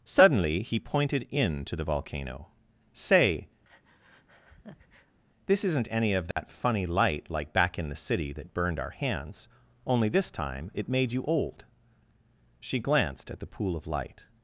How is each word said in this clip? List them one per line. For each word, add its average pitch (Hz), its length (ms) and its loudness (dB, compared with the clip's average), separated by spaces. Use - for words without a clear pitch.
Suddenly 98 580 6
he 113 180 -2
pointed 143 500 -2
in 82 360 0
to - 100 -6
the 80 80 -4
volcano. 71 680 -4
"Say, 131 560 2
this 202 180 4
isn't 156 260 2
any 113 240 2
of 90 140 0
that - 240 -6
funny 107 340 0
light 85 460 0
like 76 220 -4
back 90 260 2
in 80 80 -2
the 71 80 -6
city 78 380 -2
that 73 200 -12
burned 87 260 -2
our 67 100 -6
hands, 80 580 -6
only 117 240 4
this 190 220 0
time 67 420 -6
it - 160 -4
made 127 240 0
you 127 100 -4
old?" 139 420 -2
She - 200 -4
glanced 117 520 0
at - 80 -10
the - 80 -10
pool 92 300 -2
of 76 100 -8
light. 73 400 -6